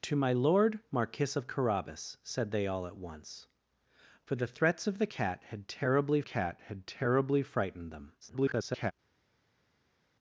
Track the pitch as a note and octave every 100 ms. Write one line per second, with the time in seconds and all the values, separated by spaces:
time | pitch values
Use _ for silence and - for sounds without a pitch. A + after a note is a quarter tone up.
0 | - C#3+ C3 B2 C#3 F#3+ A3 G#3+ _ B2+
1 | A2+ - C#3 D3 B2 - B2 G2 D#2+ D#2
2 | - - - - G#2+ G#2 G2 F#2+ F2+ G2
3 | F2+ D#2 - - - _ _ _ _ _
4 | - - - B2+ A#2+ - D#3+ E3 G#3+ G3
5 | A3 - G2+ F2+ - G#2 G2+ - C3 C3+
6 | C#3 D3+ - A#2 F2 F2 - G2 - -
7 | B2 C3 C3+ C#3 C3 - F#2+ F2 E2 D#2
8 | C#2+ _ - - - A#2 - - G#2+ _
9 | _ _ _ _ _ _ _ _ _ _
10 | _ _